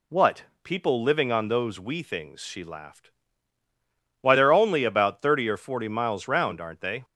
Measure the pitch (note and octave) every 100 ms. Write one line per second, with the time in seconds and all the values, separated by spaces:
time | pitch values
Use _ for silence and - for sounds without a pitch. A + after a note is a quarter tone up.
0 | _ E3+ C#3 - - _ - F#3 F3 B2
1 | A#2+ D#3 B2+ A2+ G#2+ A#2 A#2+ F#2+ F#2+ E3
2 | - F2+ D2 C#2 - G2 E2 D#2 D2+ -
3 | _ _ _ _ _ _ _ _ _ _
4 | _ _ C3 C3+ C#3 E3+ A3 D#3+ A#2 G#2
5 | G2+ - C#3+ D3 A2+ G2+ - B2+ A2 A2
6 | A#2 G2 - D3+ C3+ E2+ E2+ E2 F#2 A#2+
7 | B2+